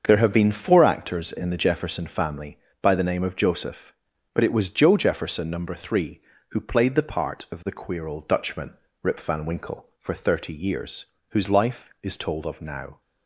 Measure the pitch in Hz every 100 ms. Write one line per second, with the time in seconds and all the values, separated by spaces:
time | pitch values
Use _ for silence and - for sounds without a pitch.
0 | - - 110 110 104 104 - 180 135 -
1 | - 87 82 - 90 87 92 87 85 -
2 | 82 - 80 73 73 - _ _ 101 92
3 | 90 90 92 - 98 85 - - - _
4 | _ _ _ - 113 113 92 - 156 202
5 | 98 - - - 82 85 85 85 - 107
6 | 76 - _ _ _ - - 120 127 135
7 | 151 - 71 - - 85 98 - - 87
8 | 80 76 - - - - 71 - _ _
9 | 92 - - 78 78 85 - - _ _
10 | - 85 - 82 - 76 95 69 - -
11 | - _ _ 107 95 101 117 - - _
12 | 98 - - 78 78 73 78 69 67 69
13 | _ _